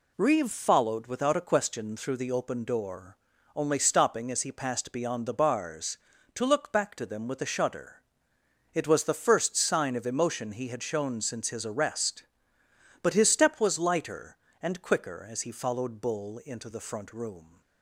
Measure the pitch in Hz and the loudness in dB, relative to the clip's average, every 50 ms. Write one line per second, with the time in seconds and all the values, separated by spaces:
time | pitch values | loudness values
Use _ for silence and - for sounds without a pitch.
0 | _ _ _ - 185 269 311 311 294 220 - - - - 185 147 120 110 110 113 | _ _ _ 2 4 4 6 4 4 0 -4 -2 4 6 6 6 6 2 -2 -4
1 | - - 127 - 143 143 156 175 - - 170 143 - - - 120 110 107 110 - | -4 -6 -4 0 2 2 2 2 2 2 2 2 2 0 -6 -6 -6 -6 -8 -6
2 | - 135 131 123 127 123 127 127 123 - 131 120 113 117 123 113 104 95 92 92 | -4 -4 -2 -2 -2 -2 -2 -2 -2 -4 -6 -4 -2 0 0 0 0 -4 -8 -10
3 | 92 92 - _ _ _ _ _ _ _ _ 151 147 147 147 131 - - - 175 | -12 -16 -20 _ _ _ _ _ _ _ _ -4 0 0 0 2 2 4 6 6
4 | 151 - - 113 117 127 123 - - 139 - - 135 131 123 - - - - 120 | 4 4 2 -4 -6 -4 -4 -4 -4 -6 -8 -6 -4 -4 -4 -4 -6 -6 -8 -6
5 | 120 117 123 120 117 123 113 - 151 151 127 104 90 82 78 80 - - - _ | -4 -4 -4 -4 -4 -4 0 2 2 4 2 0 -2 -8 -10 -8 -8 -8 -8 _
6 | _ _ _ _ _ _ _ - 240 262 285 277 - - - 208 202 - - - | _ _ _ _ _ _ _ -2 4 4 4 2 2 0 0 0 0 0 -8 -10
7 | 117 98 107 107 110 120 135 - 147 - - - 170 127 - 76 64 - - - | -8 -6 -6 -6 -6 -6 -4 -4 -4 -4 0 0 0 0 0 -6 -14 -16 -20 -20
8 | _ _ _ _ _ _ _ _ _ _ _ _ _ _ _ 165 160 147 156 143 | _ _ _ _ _ _ _ _ _ _ _ _ _ _ _ -2 4 4 4 4
9 | - - 147 - - 240 226 165 - - - - - - 180 165 151 135 123 120 | 4 0 -2 0 4 4 6 6 4 0 0 0 0 2 2 0 0 0 -2 -2
10 | 110 123 127 143 170 170 - - 117 107 104 113 131 120 120 120 - - - 151 | -2 -2 2 2 2 2 2 -4 -8 -10 -8 -8 -8 -8 -8 -8 -6 -4 -2 -2
11 | 143 135 120 110 104 - 123 117 110 - 123 113 107 110 104 131 156 123 - - | -2 -2 -4 -4 -4 -4 -4 -4 -6 -6 -6 -4 -6 -4 0 0 0 0 0 -2
12 | - - - - _ _ _ _ _ _ _ _ _ _ _ _ _ - - _ | -2 -2 -4 -6 _ _ _ _ _ _ _ _ _ _ _ _ _ -20 -20 _
13 | - 175 165 202 220 - - - 302 311 - - 220 196 156 156 170 175 180 165 | 0 2 4 6 6 6 6 6 6 4 6 2 0 0 2 2 2 2 2 0
14 | - - 95 73 65 - - _ _ _ _ _ - 170 185 180 - - 202 - | -2 -4 -12 -12 -12 -16 -20 _ _ _ _ _ -6 -6 -6 -6 0 0 0 0
15 | - - 87 87 90 107 113 - - 117 110 - - 127 123 123 127 123 113 107 | 0 -8 -12 -10 -12 -10 -8 -8 -8 -8 -8 -4 -2 -2 -2 -2 -4 -6 -6 -4
16 | 113 120 110 104 101 104 110 120 - 147 123 110 - 117 104 110 - - - 107 | -2 -2 -2 -2 -6 -10 -12 -12 -12 -12 -12 -10 -10 -10 -12 -10 -8 -8 -8 -8
17 | 98 92 - 113 117 110 98 85 80 80 82 _ _ _ _ _ | -8 -10 -10 -8 -8 -8 -8 -12 -18 -20 -20 _ _ _ _ _